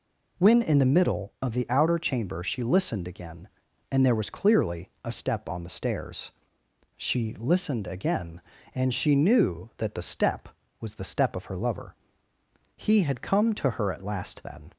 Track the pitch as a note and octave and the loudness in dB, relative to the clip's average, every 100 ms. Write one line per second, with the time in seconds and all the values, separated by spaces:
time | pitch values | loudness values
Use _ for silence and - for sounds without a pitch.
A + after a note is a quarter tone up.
0 | _ _ _ _ F#3+ A#3+ G3+ C#3+ B2+ D#3 | _ _ _ _ 6 6 4 4 6 4
1 | D#3 F2+ G2 _ B2+ A#2 A#2+ B2+ D#3+ E3+ | 2 0 -6 _ -4 -2 0 2 2 2
2 | - B2+ F#2+ F2 F2+ - A#2 F3+ - G#2 | 0 -2 -2 -4 -4 -4 2 2 2 -4
3 | F2 - E2+ E2 - _ _ _ _ C3+ | -6 -8 -12 -12 -16 _ _ _ _ 2
4 | C3 A2 G#2 - G3+ A3 F#2 E2+ D#2+ _ | 4 2 -2 0 2 4 2 -4 -10 _
5 | - - - A2 - F2 E2+ - B2 G2 | -6 -4 -2 -2 -2 -6 -6 -4 -2 -4
6 | C#2+ - - _ _ _ _ _ _ _ | -6 -10 -12 _ _ _ _ _ _ _
7 | - B2+ A2 - A#2 F3+ - B2 F2+ F#2 | -4 -2 -2 -4 0 0 2 -4 -4 -4
8 | D3 E3+ F2 E2+ _ - - C3 C3 A#2+ | -2 -2 -4 -12 _ -20 -10 -2 0 0
9 | D3+ C#3 E3+ B3 A#2 E2 G#2 - A2 - | 2 4 4 4 2 -2 -10 -6 -4 -4
10 | - - F#3 - - _ _ _ A2 - | -6 0 0 0 -12 _ _ _ -10 -6
11 | F#2 - C3 F#2 - F2+ A#2 G2+ - - | -4 0 0 0 -6 -4 -2 -4 -10 -18
12 | _ _ _ _ _ _ _ _ - G#3+ | _ _ _ _ _ _ _ _ 2 4
13 | D3 C3 - G3+ A3+ G#3+ C3+ - G2+ D#2+ | 4 -2 0 2 2 2 -2 0 -2 -2
14 | G2 G2+ F2+ - - D2+ D2+ | -4 -4 -4 -8 -12 -12 -14